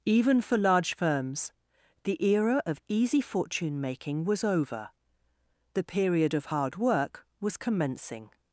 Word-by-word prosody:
Even 240 +4 +5
for 235 +1 +1
large 185 -4 +4
firms 140 -4 -1 0.5
the 195 -1 -1
era 215 +7 +3
of 160 -3 -4
easy 240 +6 +2
fortune 175 - -2
making 145 +4 -4
was 210 +3 0
over; 145 - -1 0.8
the 190 - 0
period 175 -4 +1
of 155 0 -2
hard 145 +1 -2
work 230 - 0 0.2
was 210 0 -3
commencing. 130 - -4
180 Hz, 135 wpm, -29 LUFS, 145-210 Hz, 0.8 s, Even